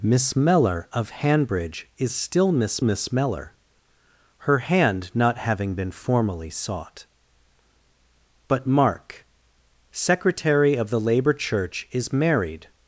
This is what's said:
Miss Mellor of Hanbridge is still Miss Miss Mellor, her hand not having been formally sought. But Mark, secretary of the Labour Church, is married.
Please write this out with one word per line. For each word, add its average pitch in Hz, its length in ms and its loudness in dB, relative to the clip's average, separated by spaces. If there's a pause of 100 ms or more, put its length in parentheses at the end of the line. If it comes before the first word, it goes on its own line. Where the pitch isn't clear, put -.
Miss 123 320 2
Mellor 135 580 2
of 113 180 -4
Hanbridge 127 720 -2 (140)
is 127 140 -2
still 190 380 0
Miss 120 320 0
Miss 107 340 0
Mellor, 123 440 -4 (880)
her 143 160 2
hand 123 560 0
not 120 240 2
having 101 340 -2
been 92 180 -4
formally 95 600 -2
sought. - 560 -8 (1400)
But 127 200 0
Mark, 131 580 0 (680)
secretary 151 840 2
of 110 160 -2
the 117 100 0
Labour 123 320 2
Church, - 580 -4
is 123 220 -4
married. 123 540 0 (200)